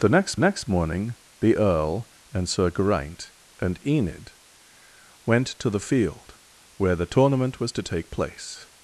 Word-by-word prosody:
The - - +6
next 190 +4 +4
next 190 -3 +2
morning, 90 +5 -1 0.2
the 110 +2 +5
earl 90 +1 +1 0.2
and 90 -3 -3
Sir 90 0 +2
Geraint 85 -4 -1 0.3
and 90 -1 -3
Enid 140 - -1 0.9
went 120 +3 +4
to 125 -4 -3
the 105 - -1
field - - -1 0.4
where 90 -2 +2
the 85 0 -3
tournament 130 +2 +3
was 120 0 -2
to - - -5
take 85 -2 -5
place. - - -7
100 Hz, 150 wpm, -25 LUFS, 90-130 Hz, 0.9 s, The